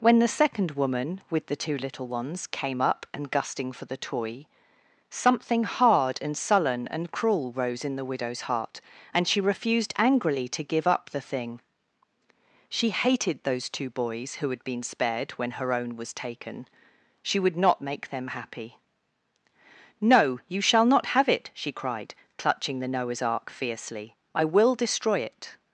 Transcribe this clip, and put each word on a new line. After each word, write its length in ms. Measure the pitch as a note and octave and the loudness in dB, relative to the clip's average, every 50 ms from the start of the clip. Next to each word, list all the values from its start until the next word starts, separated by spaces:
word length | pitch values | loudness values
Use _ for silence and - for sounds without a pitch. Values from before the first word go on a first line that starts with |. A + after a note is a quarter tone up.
When 160 | A3+ A3+ A#3 | 8 8 6
the 100 | A#3 A#3 | 6 6
second 440 | A3+ - - D4+ D4+ - - F#3+ D#3 | 2 4 2 2 2 4 -2 -2 -2
woman 500 | C#3+ C#3 C#3 C3 B2+ B2 B2+ D3+ F3+ F#3+ _ _ | 0 0 0 2 2 -2 -2 -4 -6 -8 _ _
with 180 | E3+ D#3 - - | -2 -2 -2 -2
the 120 | D3 - | -6 -4
two 160 | - D#3 D3 | -2 -4 -4
little 320 | C3 B2 C3+ - - C3 A#2+ | -2 -4 -6 -6 -8 -8 -4
ones 380 | B2 A#2+ A#2+ C#3 E3+ F#3 - | -4 -4 -4 -4 -6 -8 -8
came 340 | - - - - C3+ C3 B2+ | -8 -6 -6 -4 -4 0 2
up 260 | C3 D#3 - - - _ | 2 2 0 -2 -6 _
and 180 | - C3+ C#3+ C3+ | -8 -8 -6 -2
gusting 440 | - C#3+ - - - - C3 B2+ B2+ | -2 -2 -2 -2 -6 -6 -6 -6 -6
for 100 | - C3 | -10 -10
the 140 | - C3 - | -10 -10 -10
toy, 480 | - - - B2 A2+ A2 A#2 C3 D3+ _ _ _ _ _ _ _ _ _ _ _ _ _ | -8 -6 -4 -4 -4 -4 -8 -10 -16 _ _ _ _ _ _ _ _ _ _ _ _ _
something 540 | - - - B3 B3+ B3 - - A#3+ A#3 A3+ | -14 2 4 4 4 4 0 0 0 0 0
hard 540 | F#3 - - B3 A#3+ G3 D3+ C3 C3 C3 - | -2 2 4 6 6 6 6 4 2 -2 -4
and 160 | - D3+ D3+ - | -4 -6 -4 -6
sullen 500 | - - G#3+ G3 E3 C3+ B2 B2 A#2+ - | 0 2 4 4 4 2 0 -2 -4 -6
and 240 | - D#3 E3+ F3 | -6 -6 -6 -6
cruel 400 | - - - A3+ G#3+ E3+ C3+ B2 | -4 -2 0 2 2 2 0 -4
rose 320 | A#2+ C3 B2+ B2 B2 A#2+ - | -2 -2 -2 -2 -2 -4 -4
in 120 | C#3+ C3+ | -4 -4
the 80 | C3+ C3+ | -4 -4
widow's 420 | B2+ C3 B2 B2 A#2 A#2+ - - - | -6 -4 -4 -4 -6 -6 -6 -2 -2
heart, 320 | B2 A#2 A2 - - - _ - - - - - | -2 -2 -2 -4 -10 -20 _ -20 -20 -20 -20 -2
and 160 | - F3 F3 - | 0 0 2 2
she 140 | - G#3 | 0 2
refused 500 | F#3 G3 G3 - - A3+ A3+ A#3 G#3+ - - - | 2 0 0 0 0 0 0 0 0 -2 0 2
angrily 500 | A3 B3+ C#4 B3+ - E3 C#3+ C3+ B2+ B2+ | 4 4 4 4 2 2 0 0 -2 -4
to 160 | - - D3 | -6 -8 -4
give 220 | - D#3+ D#3+ D#3 | 0 -2 2 2
up 240 | F3 F3 - _ - | 2 2 2 _ -6
the 100 | - C#3+ | -8 -8
thing. 400 | - - D3 C3 A#2+ A#2 A#2 A#2+ _ _ _ _ _ _ _ _ _ _ _ _ _ _ _ _ _ _ _ _ _ _ | -6 -4 -4 -4 -4 -6 -10 -12 _ _ _ _ _ _ _ _ _ _ _ _ _ _ _ _ _ _ _ _ _ _
She 200 | - - A#3 A3+ | -4 -2 -2 0
hated 520 | F3 - - B3 C4 A#3+ - F#3+ D3+ - _ | 0 0 2 2 2 2 0 -2 -2 -2 _
those 240 | C#3 C3 B2+ - - | -2 -2 -2 -4 -8
two 220 | - - C#3+ C3 | -8 -6 -8 -6
boys 460 | - C3 A#2+ A#2 A2+ A#2 B2 C3+ - | -2 -2 -2 -2 -2 -6 -8 -10 -6
who 120 | - D3+ C3+ | -4 -4 -4
had 160 | B2+ A#2+ _ | -4 -4 _
been 180 | C3 B2 B2 | -6 -4 -4
spared 500 | A#2+ - - _ B2+ A#2 A2+ A2+ C#3 - | -6 -8 -4 _ -2 0 0 -2 -6 -6
when 180 | - - B2 B2 | -6 -6 -6 -6
her 180 | A#2+ - C3 B2+ | -4 -4 -2 -2
own 280 | B2+ A#2+ B2 A#2+ A#2+ A2+ | -2 -2 -2 -4 -8 -8
was 160 | A#2 - - | -10 -10 -10
taken. 520 | - - B2 A#2 _ - A2+ A2 A2 B2+ _ _ _ _ _ _ _ _ _ _ _ | -10 -10 -10 -10 _ -12 -12 -12 -12 -14 _ _ _ _ _ _ _ _ _ _ _
She 160 | _ - - G3+ | _ -2 -2 2
would 200 | F#3 F#3 E3 E3+ | 2 2 2 4
not 240 | F#3+ F#3+ - - | 4 4 4 4
make 260 | C#3 C#3 C#3+ - - - | -2 -8 -8 -8 -8 -8
them 200 | - C3 B2+ B2+ | -8 -8 -6 -6
happy. 500 | - B2+ A2+ _ - B2 A2+ A#2 - _ _ _ _ _ _ _ _ _ _ _ _ _ _ _ _ _ _ - - - - - _ _ | -8 -10 -12 _ -12 -12 -12 -12 -14 _ _ _ _ _ _ _ _ _ _ _ _ _ _ _ _ _ _ -20 -20 -20 -20 -20 _ _
"No, 400 | G#3 A3+ B3+ A3 D#3+ C3+ B2+ B2 _ _ | 4 6 8 8 6 4 0 -6 _ _
you 140 | - G3+ | -4 -2
shall 240 | G3 - - A3+ A3+ | 0 4 6 6 6
not 220 | A#3+ C4+ - - - | 6 6 4 2 2
have 200 | - - C#4 - | 2 2 4 4
it," 220 | D#3 - _ - | 2 0 _ -12
she 240 | _ - - D3 C3 | _ -8 -8 -8 -8
cried, 380 | - - C3 A#2+ A2 G#2+ - - _ _ _ _ - | -4 -6 -4 -4 -6 -8 -12 -16 _ _ _ _ -2
clutching 420 | - D#3 - - - - C3+ B2+ | 0 0 0 0 -2 -6 -4 -4
the 80 | B2+ B2+ | -4 -2
Noah's 320 | C3 B2+ B2 A#2+ A#2+ A#2 | -2 -2 -2 -4 -4 -2
ark 300 | B2+ A#2 A2+ A2+ _ - | 0 0 0 -2 _ -10
fiercely. 680 | - - C3+ A#2+ A2+ A2 - - A#2 G#2+ G#2 A#2+ _ _ _ _ _ | -8 -6 -6 -6 -6 -8 -10 -10 -10 -10 -10 -12 _ _ _ _ _
"I 120 | - D#3+ | 0 0
will 300 | D#3+ D#3+ G3 A3 B3+ B3+ | 4 6 6 6 6 4
destroy 440 | - B3 A3 - - - A3+ G#3 D#3 | 2 -2 -2 -2 -2 0 0 0 0
it." 380 | A2+ - _ _ - - - _ _ _ | -2 -6 _ _ -18 -18 -18 _ _ _